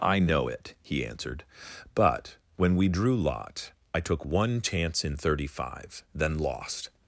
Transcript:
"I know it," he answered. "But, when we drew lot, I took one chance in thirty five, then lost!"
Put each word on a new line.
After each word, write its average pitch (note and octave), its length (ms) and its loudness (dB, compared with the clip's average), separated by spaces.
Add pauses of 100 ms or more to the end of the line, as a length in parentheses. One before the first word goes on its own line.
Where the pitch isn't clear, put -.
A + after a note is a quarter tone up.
"I G2 180 4
know D#2+ 280 4
it," - 340 -8
he C2+ 240 -2
answered. A1+ 380 -8 (520)
"But, E2 420 2 (180)
when F2+ 200 4
we F#2 120 4
drew G2+ 280 2
lot, C#2+ 560 -4 (220)
I D#2+ 60 2
took E2 260 -2
one A2 380 0
chance E2+ 440 -2
in D2 120 -2
thirty D2 300 0
five, - 560 -10 (120)
then D#2 240 0
lost!" - 520 -6 (160)